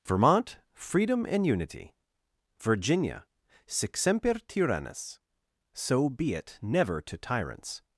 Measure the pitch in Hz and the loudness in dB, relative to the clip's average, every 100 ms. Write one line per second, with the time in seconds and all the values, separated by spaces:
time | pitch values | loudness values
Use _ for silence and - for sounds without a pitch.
0 | - 92 123 196 - - _ - - 180 | 2 6 6 6 2 -14 _ -18 -2 0
1 | 220 254 226 202 185 95 80 - - _ | 2 0 0 0 2 2 -2 -8 -16 _
2 | _ _ _ _ _ _ 110 107 101 175 | _ _ _ _ _ _ 0 2 2 2
3 | 139 113 _ _ _ _ _ - - - | 0 -4 _ _ _ _ _ -4 -4 0
4 | 180 214 240 226 - 196 165 82 71 - | 2 2 0 -2 -4 0 2 0 -4 -12
5 | - - _ _ _ _ _ - - 131 | -16 -18 _ _ _ _ _ -10 0 2
6 | 147 123 156 82 - - 104 165 117 80 | 2 0 -2 -2 -8 -10 -2 0 2 -2
7 | - 85 - 123 76 - - - _ | -6 -12 -4 -4 -4 -8 -14 -14 _